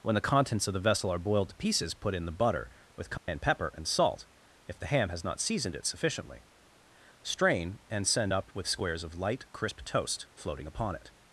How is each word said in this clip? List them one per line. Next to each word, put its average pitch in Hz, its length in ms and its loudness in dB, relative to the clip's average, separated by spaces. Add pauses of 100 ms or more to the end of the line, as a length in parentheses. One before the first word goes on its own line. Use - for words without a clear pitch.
When 110 140 2
the 104 60 4
contents 135 460 4
of 101 60 -2
the 95 60 0
vessel 101 320 4
are 87 80 0
boiled 101 300 2
to - 60 -16
pieces, 87 380 0
put 98 220 -2
in 85 100 -2
the 85 60 -4
butter, 85 400 0 (240)
with - 140 -8
cayenne - 300 -6
pepper 139 360 0
and 80 120 -8
salt, - 380 2 (420)
if - 120 -10
the 92 80 -6
ham 113 220 2
has 85 140 -6
not - 160 -4
seasoned 120 360 -2
it - 100 -10
sufficiently. - 560 -4 (800)
Strain 107 580 2 (100)
and 101 180 0
send 101 260 4
up 95 240 0
with 95 120 -6
squares 85 360 0
of 82 140 -8
light, 101 340 -2
crisp - 320 -4
toast - 520 -2
floating 73 320 -6
upon 98 280 -4
it. - 160 -14 (220)